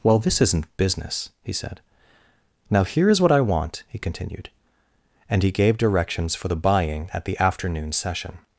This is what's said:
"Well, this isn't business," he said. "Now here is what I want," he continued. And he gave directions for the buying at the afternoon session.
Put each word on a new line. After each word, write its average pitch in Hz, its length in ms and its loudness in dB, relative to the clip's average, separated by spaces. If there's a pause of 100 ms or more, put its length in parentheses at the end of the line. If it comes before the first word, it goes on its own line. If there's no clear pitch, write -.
"Well, 110 160 6
this 175 220 0
isn't 87 360 0
business," - 540 -4 (100)
he - 120 -10
said. - 280 -10 (880)
"Now 101 140 4
here 165 260 2
is 202 120 4
what 170 100 6
I 143 100 4
want," 87 460 -2
he - 100 -12
continued. - 520 -8 (800)
And 95 140 2
he 95 80 2
gave 107 260 2
directions 90 560 0
for - 140 -8
the 87 80 0
buying 82 580 0
at 87 120 -6
the 92 120 -6
afternoon 82 540 -2
session. - 480 -8 (180)